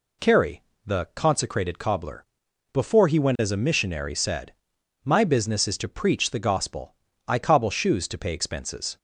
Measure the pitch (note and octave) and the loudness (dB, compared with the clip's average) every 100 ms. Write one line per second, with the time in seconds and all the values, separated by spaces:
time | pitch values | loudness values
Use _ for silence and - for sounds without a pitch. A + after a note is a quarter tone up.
0 | _ _ A3+ A3 D#2+ D#2 _ _ G2+ F#2+ | _ _ 4 4 4 -6 _ _ -4 -2
1 | D#2+ - D#3+ D3 A#2 A2+ F2 E2+ A2 F#2+ | -2 0 2 2 -2 -2 -4 -4 -2 -2
2 | D#2+ A#1 _ _ _ _ _ C3+ - A3 | -4 -12 _ _ _ _ _ -4 4 6
3 | F3+ D#3 C3+ B2 G2+ G2 C3+ D#3+ F#2+ D#2 | 6 4 2 0 0 0 0 0 -2 -4
4 | C#2+ C#2+ - D#2 B1 _ _ _ _ _ | -6 -4 -4 -4 -8 _ _ _ _ _
5 | C3 F3 G#3 C3 G#2+ G#2+ - - F2+ - | 0 2 4 2 0 -2 -2 -4 -8 -2
6 | G3+ D#3 - A#2+ G#2 F#2+ - D2 C2 _ | -2 0 -2 -2 0 -2 -4 -10 -12 _
7 | _ _ - B2 - D3+ A2 - G3+ G2+ | _ _ -4 -4 4 4 4 -2 0 0
8 | - F2+ F#2 D#2+ - D2+ C2 - - - | -2 -6 -6 -4 -6 -8 -8 -10 -10 -10